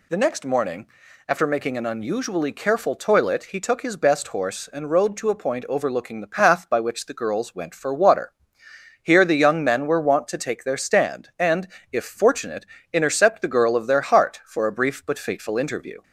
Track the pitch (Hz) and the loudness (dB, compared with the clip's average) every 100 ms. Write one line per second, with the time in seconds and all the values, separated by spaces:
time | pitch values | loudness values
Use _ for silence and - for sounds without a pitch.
0 | _ 180 294 - 135 127 101 85 117 _ | _ 0 0 -2 -2 0 0 -6 -14 _
1 | - - - 139 151 147 143 123 117 113 | -20 -18 -6 -2 0 0 -2 -4 -6 -6
2 | 107 226 247 180 147 - 202 226 - 131 | -4 -6 -4 -2 -4 -2 -2 0 -2 -4
3 | - 208 104 98 - 190 - 247 254 190 | 2 2 2 -2 -4 -8 -4 -2 -4 0
4 | 143 147 - 104 95 - - - 151 170 | 2 2 -2 -4 -4 -6 -12 -12 0 2
5 | 208 208 220 208 143 123 - 139 143 123 | 2 0 -4 -2 -4 -4 -4 -2 0 -2
6 | - 113 101 - 196 175 - 117 117 113 | -4 -12 -10 2 4 4 0 0 0 -6
7 | - - 113 107 117 90 85 - 135 139 | -14 -6 -2 -2 -4 -10 -14 -10 -8 4
8 | 190 - - _ _ _ - - - _ | 4 4 0 _ _ _ -20 -20 -20 _
9 | - 175 185 147 147 160 139 120 147 165 | 4 6 6 6 4 4 2 0 0 0
10 | 147 143 147 160 135 117 131 135 - 202 | 2 0 0 -10 -6 -6 -6 -6 2 2
11 | 107 67 - - 175 170 190 - _ 123 | 2 -4 -18 -4 -2 -2 -4 -18 _ -6
12 | - - 214 - 92 80 _ - _ 170 | -6 2 2 2 -8 -12 _ -20 _ -2
13 | 151 - 214 220 170 123 117 120 110 139 | 0 2 2 2 -2 2 2 2 2 0
14 | - 220 - - _ - 107 104 131 135 | 4 4 4 -6 _ -4 -4 0 -4 -4
15 | - - - - - 110 147 110 - - | -8 -8 -6 -8 -4 -4 -4 -6 -10 -16
16 | _ | _